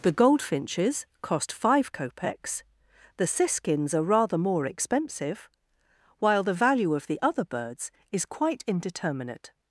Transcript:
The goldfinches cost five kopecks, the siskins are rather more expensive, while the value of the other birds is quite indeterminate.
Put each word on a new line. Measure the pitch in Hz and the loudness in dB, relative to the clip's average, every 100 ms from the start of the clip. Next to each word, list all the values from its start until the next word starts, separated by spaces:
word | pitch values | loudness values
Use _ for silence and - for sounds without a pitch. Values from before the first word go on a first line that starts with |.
The | 185 | 2
goldfinches | 156 247 294 - 147 151 - 196 294 - _ | 4 6 6 2 -4 -4 -2 -2 -2 -10 _
cost | - 160 - | -2 -2 -2
five | - 220 285 254 | 0 2 4 2
kopecks, | - - - - - - - _ _ _ _ - - | -6 -8 -4 -6 -6 -10 -10 _ _ _ _ -20 -4
the | 175 | -2
siskins | - 349 - - 151 147 | 2 0 0 0 0 0
are | 160 | 0
rather | 160 214 226 170 | 2 2 2 0
more | 190 175 | 0 0
expensive, | 135 - - 254 311 - 143 - - _ _ _ _ _ _ _ | -2 -4 -2 0 -2 -6 -6 -8 -12 _ _ _ _ _ _ _
while | 214 202 | 2 4
the | 196 | 2
value | 180 240 269 185 | 2 4 4 2
of | 147 | 0
the | - 151 | -2 -2
other | 277 - | 0 0
birds | 190 120 117 123 - _ _ | -4 -4 -6 -10 -14 _ _
is | 196 | -6
quite | - - 311 320 | -4 -2 -2 -2
indeterminate. | - 185 185 - 170 135 123 117 - _ _ | -2 -2 -2 -4 -4 -4 -6 -10 -14 _ _